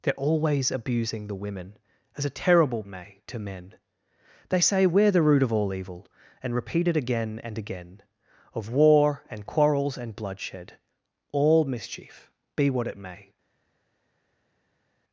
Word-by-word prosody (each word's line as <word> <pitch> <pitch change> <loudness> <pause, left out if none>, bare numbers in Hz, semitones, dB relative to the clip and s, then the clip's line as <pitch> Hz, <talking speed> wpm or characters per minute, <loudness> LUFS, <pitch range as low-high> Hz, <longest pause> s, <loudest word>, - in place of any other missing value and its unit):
They're 140 - +1
always 145 -2 +1
abusing 115 -4 -3
the 100 - -6
women, 100 0 -9 0.4
As 145 - -2
a 140 - -5
terrible 150 -11 +3
may 95 +1 -15
to 120 - -9
men; 95 -2 -10 0.7
They 185 - +1
say 190 +1 +5
we're 200 +4 +5
the 180 -3 +4
root 150 -3 +5
of 125 -4 +1
all 105 -3 0
evil, 95 -1 -9 0.4
And 125 -2 -4
repeat 165 +8 -1
it 170 - +1
again 115 -5 -2
and 115 -1 -9
again 95 -2 -10 0.5
Of 110 -1 -7
war, 150 +1 +5
and 105 -1 -11
quarrels, 145 -2 +1
and 115 -4 -9
bloodshed, 95 -3 -9 0.6
All 155 +3 +4
mischief, 130 -5 -9 0.3
be 140 -1 +3
what 125 -3 -2
it - - -9
may. 95 0 -15
120 Hz, 145 wpm, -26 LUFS, 100-150 Hz, 0.7 s, say